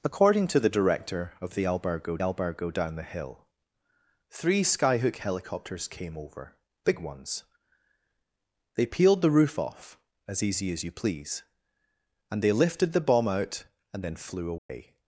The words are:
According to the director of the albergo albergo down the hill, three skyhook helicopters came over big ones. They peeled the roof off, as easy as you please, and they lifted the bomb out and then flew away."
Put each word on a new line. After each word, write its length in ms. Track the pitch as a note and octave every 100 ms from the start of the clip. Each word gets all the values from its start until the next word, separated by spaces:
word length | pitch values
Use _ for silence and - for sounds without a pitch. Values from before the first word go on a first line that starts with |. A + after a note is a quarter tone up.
According 440 | - - G3+ G#3 F#2
to 120 | C#3+
the 100 | A2
director 640 | G#2 F#2+ E2 - F2+ F2 -
of 140 | F#2
the 120 | -
albergo 520 | F#2 F2+ F#2 E2+ E2+ E2
albergo 500 | F#2 F#2 F2 E2 F2
down 240 | F2 E2
the 160 | D#2+ D#2+
hill, 380 | F2 C#2 - _ _ _ _ _ _ _ _ _
three 300 | - E3 G3+
skyhook 540 | F3+ - C3+ A#2+ B2 -
helicopters 720 | G#2 F#2 - F2+ - F2+ -
came 280 | - F2 D#2
over 420 | D2+ - C2+ _ _ _
big 160 | - -
ones. 440 | D#2+ C#2 C2+ - _ _ _ _ _ _ _ _ _ _ _ _ _ -
They 100 | A#2
peeled 360 | - F#3 G3
the 100 | E3+
roof 260 | D3+ D3+ -
off, 400 | C2+ - - - _ _ -
as 160 | G2
easy 280 | G#2 F#2+ G2
as 120 | E2+
you 80 | F2
please, 500 | - A2 D#2 C#2+ - _ _ _ _ _ _ _ _ _
and 120 | G#2+
they 100 | G#2
lifted 400 | G#2+ E3 - F3
the 80 | E3+
bomb 280 | D3 A#2+ A2+
out 360 | F#2+ G2 - - _ _
and 120 | G2+
then 120 | F2+ E2
flew 340 | - F#2 E2+
away." 440 | E2+ _ A#1+ - _